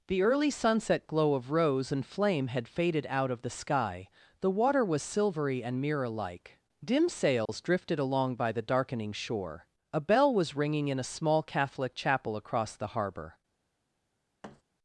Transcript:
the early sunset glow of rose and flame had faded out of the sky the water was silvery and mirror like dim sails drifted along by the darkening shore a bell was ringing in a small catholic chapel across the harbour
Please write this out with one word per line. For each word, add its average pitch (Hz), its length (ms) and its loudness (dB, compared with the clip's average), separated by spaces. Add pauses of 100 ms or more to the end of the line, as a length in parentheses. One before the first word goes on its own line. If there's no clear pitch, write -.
the 190 160 2
early 285 260 4
sunset 220 560 0
glow 151 300 2
of 127 160 -4
rose 143 400 2
and 135 140 -2
flame 185 420 0
had 120 200 -4
faded 170 400 -2
out 135 240 0
of 120 120 -6
the 123 80 -6
sky 101 580 -2 (320)
the 190 80 2
water 247 340 2
was 160 200 0
silvery 151 600 -2
and 123 160 -2
mirror 139 300 -2
like 101 480 -8 (260)
dim 269 240 2
sails 123 540 0
drifted 175 380 0
along 131 360 2
by 117 160 0
the 110 120 -2
darkening 120 500 0
shore 92 540 -6 (260)
a 156 80 0
bell 254 320 4
was 175 220 0
ringing 147 320 0
in 135 120 0
a - 140 -6
small 156 300 2
catholic 139 500 -2
chapel 131 420 -2
across 107 400 -2
the 107 220 -6
harbour 87 400 -6 (1500)